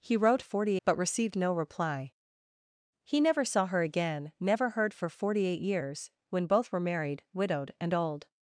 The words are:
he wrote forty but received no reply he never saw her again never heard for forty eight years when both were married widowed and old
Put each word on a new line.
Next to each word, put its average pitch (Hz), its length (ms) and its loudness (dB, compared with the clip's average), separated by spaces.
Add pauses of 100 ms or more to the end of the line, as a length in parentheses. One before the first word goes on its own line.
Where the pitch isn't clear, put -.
he 233 160 0
wrote 220 260 4
forty 208 440 -2
but 170 140 4
received 196 380 -2
no 180 160 2
reply 151 600 -4 (880)
he 294 160 0
never 311 240 4
saw 190 220 2
her 180 160 0
again 156 580 -2
never 226 300 2
heard 214 240 -2
for 170 160 -6
forty 208 360 0
eight 180 160 -2
years 160 500 -4 (180)
when 180 160 -2
both 208 260 2
were 185 80 -2
married 165 440 -2 (100)
widowed 180 480 -2
and 175 120 -2
old 160 340 -2 (160)